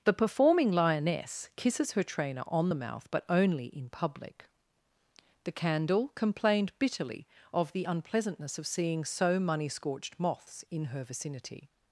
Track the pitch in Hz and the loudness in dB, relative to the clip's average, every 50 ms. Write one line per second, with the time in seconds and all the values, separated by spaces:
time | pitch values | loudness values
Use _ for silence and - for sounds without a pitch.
0 | _ 208 190 - 220 208 - - 269 311 339 359 294 220 180 175 170 165 156 151 | _ 2 2 4 0 0 4 6 6 6 8 6 4 4 4 4 4 4 4 2
1 | 147 170 165 - - - - - - - _ - - 247 - - 294 - - 208 | 2 0 0 -2 -6 -10 -12 -14 -14 -14 _ -2 0 0 0 0 -4 0 0 -2
2 | 180 - - - 147 139 131 127 131 - - 165 165 180 175 139 123 117 113 - | -2 -2 -4 -4 -4 -4 -4 -6 -6 -2 0 2 2 2 0 0 -2 -6 -8 -10
3 | - - - 151 - - 180 180 196 196 170 139 120 120 - 143 127 120 - - | -8 -4 -4 -4 0 2 4 4 4 4 2 0 -4 -8 -10 -10 -12 -10 -4 -4
4 | 175 151 139 131 - - - - - _ _ _ _ _ _ _ _ _ _ _ | -4 -4 -4 -6 -14 -14 -16 -20 -20 _ _ _ _ _ _ _ _ _ _ _
5 | _ _ _ - _ _ _ _ _ 175 - - 170 170 156 156 160 156 185 208 | _ _ _ -20 _ _ _ _ _ -8 -4 0 0 2 2 2 2 2 2 2
6 | 254 285 _ - 220 214 202 - - 214 208 208 202 180 _ _ 269 254 - - | 2 0 _ -2 0 0 0 2 2 4 4 4 2 -2 _ _ -2 0 0 -4
7 | 151 123 110 - 156 _ _ - - _ - 170 170 147 - 190 175 175 175 170 | -6 -6 -6 -12 -14 _ _ -20 -18 _ 0 0 0 0 -2 -4 -2 -2 -2 -4
8 | 156 - - 226 214 214 - - 147 139 - - 151 - - - 170 165 165 160 | -4 -2 -2 0 0 -2 -6 -6 -10 -10 -8 -8 -8 -6 -4 -2 -2 0 0 -2
9 | 151 - - - 185 175 180 190 190 175 156 151 151 143 - - - 151 135 135 | -4 -6 0 2 2 4 4 2 2 0 0 0 -2 -4 -6 -6 -4 -4 -6 -4
10 | - - - - 175 175 143 - - - - - - _ 170 156 156 131 131 139 | -8 -14 -6 -2 -2 -2 -2 -4 -10 -18 -18 -18 -12 _ -6 -6 -6 -4 -6 -8
11 | 131 120 123 - - 151 143 123 - - - - 143 _ _ _ _ _ | -8 -8 -10 -10 -8 -8 -10 -10 -12 -14 -14 -14 -16 _ _ _ _ _